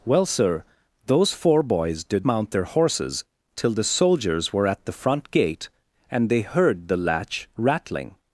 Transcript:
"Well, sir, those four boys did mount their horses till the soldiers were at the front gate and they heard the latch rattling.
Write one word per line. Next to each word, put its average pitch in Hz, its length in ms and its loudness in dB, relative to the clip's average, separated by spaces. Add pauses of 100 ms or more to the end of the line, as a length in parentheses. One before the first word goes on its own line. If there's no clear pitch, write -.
"Well, 160 200 2
sir, 90 380 0 (420)
those 170 280 2
four 160 300 2
boys 82 400 -2
did 98 220 -2
mount 110 280 0
their 92 140 -2
horses 80 600 -2 (300)
till 117 180 0
the 107 100 -2
soldiers 110 720 0
were 101 140 2
at 98 180 -2
the - 80 -6
front - 380 -2
gate 87 380 0 (420)
and 120 180 0
they 117 120 2
heard 104 480 0
the 92 80 0
latch 87 600 -4
rattling. 113 580 -2 (180)